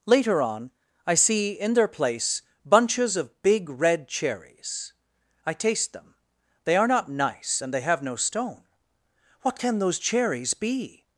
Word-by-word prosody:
Later 240 -1 +4
on, 115 +3 -4 0.3
I 175 - +2
see, 205 +4 +5
in 210 +3 -2
their 230 -3 +5
place, 115 - -1 0.2
bunches 230 0 +4
of 130 -8 -6
big 200 -4 +3
red 160 +1 +1
cherries. - - -6 0.5
I 160 - -2
taste 220 +6 0
them. - - -19 0.5
They 165 - +3
are 215 +4 +5
not 245 - +2
nice 140 0 -1
and 135 0 -8
they 135 - -1
have 165 0 0
no 130 -2 -6
stone. 230 - -2 0.8
What 260 -2 -2
can 245 -3 -1
those 185 -3 0
cherries 225 - 0
be? 240 +5 -6
200 Hz, 155 wpm, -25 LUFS, 140-225 Hz, 0.8 s, see